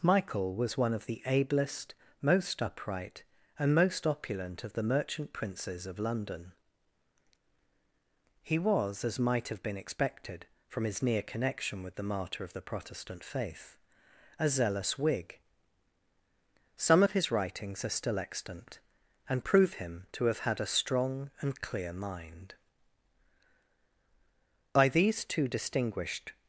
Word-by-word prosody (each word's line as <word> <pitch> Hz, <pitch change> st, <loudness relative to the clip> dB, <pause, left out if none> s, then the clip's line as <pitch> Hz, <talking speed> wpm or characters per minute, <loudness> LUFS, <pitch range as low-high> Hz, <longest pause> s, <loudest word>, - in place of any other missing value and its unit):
Michael 170 Hz, -, +3 dB
was 120 Hz, +2 st, -1 dB
one 115 Hz, -3 st, +3 dB
of 105 Hz, -1 st, -7 dB
the 115 Hz, -2 st, -6 dB
ablest, 140 Hz, +2 st, +1 dB, 0.3 s
most 180 Hz, +4 st, +3 dB
upright 100 Hz, -5 st, -5 dB, 0.4 s
and 145 Hz, 0 st, +4 dB
most 180 Hz, 0 st, +4 dB
opulent 95 Hz, -, -3 dB
of 110 Hz, -, -8 dB
the 115 Hz, -, -2 dB
merchant 145 Hz, +5 st, 0 dB
princes 95 Hz, -3 st, -6 dB
of 95 Hz, +1 st, -9 dB
London. 105 Hz, -5 st, -4 dB, 1.9 s
He 160 Hz, -, +1 dB
was, 160 Hz, -, +1 dB
as 115 Hz, +1 st, -2 dB
might 120 Hz, -1 st, +1 dB
have 110 Hz, -4 st, -6 dB
been 105 Hz, 0 st, -4 dB
expected 95 Hz, -, -4 dB, 0.2 s
from 110 Hz, -, -3 dB
his 105 Hz, +3 st, -3 dB
near 115 Hz, -5 st, +3 dB
connection 110 Hz, -3 st, -3 dB
with 90 Hz, -1 st, -11 dB
the 100 Hz, -, -6 dB
martyr 100 Hz, -3 st, -4 dB
of -, -, -11 dB
the -, -, -8 dB
Protestant -, -, -9 dB
faith, -, -, -7 dB, 0.6 s
a 155 Hz, -, +3 dB
zealous 110 Hz, -8 st, +2 dB
Whig. 140 Hz, -, -1 dB, 1.4 s
Some 165 Hz, +4 st, +8 dB
of 200 Hz, -1 st, +6 dB
his 195 Hz, -4 st, +2 dB
writings 100 Hz, -2 st, -2 dB
are -, -, -2 dB
still -, -, 0 dB
extant, -, -, -7 dB, 0.5 s
and 130 Hz, -2 st, -1 dB
prove 195 Hz, -2 st, +6 dB
him 85 Hz, +1 st, -9 dB
to 120 Hz, -, -1 dB
have 115 Hz, -2 st, +2 dB
had -, -, 0 dB
a -, -, -1 dB
strong 130 Hz, +2 st, +1 dB
and 140 Hz, -2 st, -2 dB
clear 90 Hz, -2 st, -4 dB
mind. 90 Hz, -1 st, -9 dB, 2.2 s
By 135 Hz, -1 st, +8 dB
these 195 Hz, -, +4 dB
two 140 Hz, -6 st, 0 dB
distinguished 115 Hz, 0 st, -2 dB
115 Hz, 135 wpm, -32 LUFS, 100-140 Hz, 2.2 s, Some